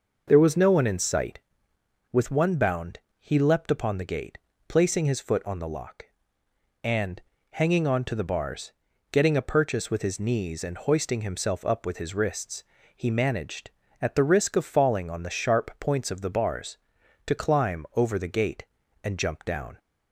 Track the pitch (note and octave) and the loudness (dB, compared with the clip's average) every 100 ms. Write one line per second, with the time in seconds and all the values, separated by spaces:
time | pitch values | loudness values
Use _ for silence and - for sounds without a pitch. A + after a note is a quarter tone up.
0 | _ _ - D3 D#3+ E3+ F#3+ F3+ B2 F#2 | _ _ 6 6 6 4 4 4 2 0
1 | - E2 B1 - _ _ _ _ _ _ | -2 -2 -2 -10 _ _ _ _ _ _
2 | _ B2 - C3+ F3+ E3 G#2 E2+ E2+ - | _ 0 0 0 0 2 0 0 -8 -14
3 | _ _ _ D3 C#3+ D#3+ - D3+ A2+ F#2+ | _ _ _ 2 4 2 0 -2 -2 -4
4 | F2 D#2+ B1 - _ _ _ D#3+ F3+ F#3 | -4 -6 -6 -16 _ _ _ 2 2 2
5 | D3+ C3 - G#2 - F#2 E2 D2+ B1 - | 0 0 0 0 0 -6 -6 -8 -10 -18
6 | - _ _ _ _ _ _ _ A#2 A2+ | -20 _ _ _ _ _ _ _ -2 -2
7 | G2 F2 _ _ _ - D#3+ F3 D3+ B2+ | -2 -8 _ _ _ -2 2 2 2 0
8 | B2+ A2 F2 F2 C#2+ C2+ - _ _ _ | 0 -4 -2 -2 -4 -8 -14 _ _ _
9 | _ C#3+ D#3 D3 - D3+ D#3 A#2+ - A2 | _ 2 4 2 2 0 2 -2 -2 -2
10 | G2+ - G#2 A#2 F2+ D#2+ F2 F2 - D#3 | -2 -2 -2 0 -2 -6 -8 -6 0 0
11 | - A#2 G#2+ F#2 G#2+ F2+ - A2+ F#2 F2 | 0 -4 -4 -4 -2 -2 -2 -2 -2 -6
12 | E2 G2 G#2+ - - - _ _ _ _ | -6 0 0 -2 -12 -14 _ _ _ _
13 | A#2+ A2+ C3 A2 D2 - - _ _ _ | -2 0 0 -2 -6 -12 -16 _ _ _
14 | B2+ - C#3 F#3+ - F3+ - D3+ C3+ G#2 | -2 2 4 4 2 -4 0 2 2 0
15 | F2 E2+ F2 - - A2+ - - - C#3 | -4 -8 -8 -4 2 2 0 -8 -4 -2
16 | - F#2 F#2+ A2+ G#2 B1+ - - _ _ | -4 -6 -4 -2 -2 -4 -12 -18 _ _
17 | _ _ - C#3+ - D3 A#2 E2+ D2+ - | _ _ -4 -2 2 2 2 -4 -4 0
18 | A#2+ G2+ F2 A2 G2+ - - _ _ _ | 0 0 -2 0 -2 -2 -18 _ _ _
19 | G#2 F#2+ F2+ D#2+ - D#2+ A#1+ - _ _ | -6 -2 -4 -4 -6 -6 -8 -16 _ _
20 | _ | _